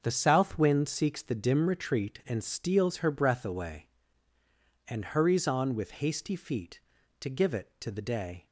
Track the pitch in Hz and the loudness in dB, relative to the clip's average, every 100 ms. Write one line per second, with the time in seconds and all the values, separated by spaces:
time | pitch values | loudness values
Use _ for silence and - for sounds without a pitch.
0 | 120 - 156 160 190 - 151 143 147 - | -2 2 4 6 4 4 4 4 0 0
1 | 151 - - 113 120 139 170 180 - 123 | -2 -2 -6 -2 2 2 2 -2 -2 -2
2 | 101 - - 117 - - 175 196 180 - | -2 -8 -6 -6 -4 -6 0 2 2 0
3 | 165 139 139 123 101 90 85 80 _ _ | -2 2 2 2 -4 -6 -6 -10 _ _
4 | _ _ _ _ _ _ _ _ - 117 | _ _ _ _ _ _ _ _ -8 -8
5 | 95 151 165 180 165 131 131 110 98 - | -2 2 4 4 2 0 0 -2 -6 -4
6 | 147 - - 185 - 127 85 - _ _ | -4 -4 -6 -8 -4 -6 -6 -18 _ _
7 | _ _ 135 131 190 113 - _ - 104 | _ _ -10 0 0 0 -6 _ -8 -6
8 | 104 117 90 85 _ | -4 -4 -4 -10 _